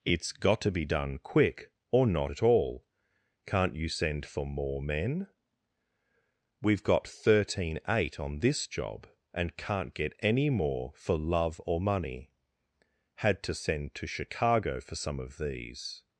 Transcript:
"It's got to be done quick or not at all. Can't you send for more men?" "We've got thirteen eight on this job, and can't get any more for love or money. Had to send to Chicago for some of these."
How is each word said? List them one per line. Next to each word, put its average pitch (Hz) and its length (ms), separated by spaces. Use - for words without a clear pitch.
"It's 87 280
got 98 300
to 104 100
be 85 140
done 71 340
quick - 520
or 127 160
not 73 260
at 71 140
all. 85 420
Can't 92 280
you 80 140
send 76 380
for 71 200
more 69 360
men?" 95 460
"We've 104 220
got - 240
thirteen 98 720
eight 98 300
on 73 220
this 127 260
job, 52 400
and 87 240
can't 95 380
get 76 260
any 127 300
more 69 460
for 87 220
love 82 460
or 85 160
money. 80 500
Had 101 280
to 85 100
send 73 400
to - 120
Chicago 87 760
for - 140
some 71 260
of 64 180
these." 62 640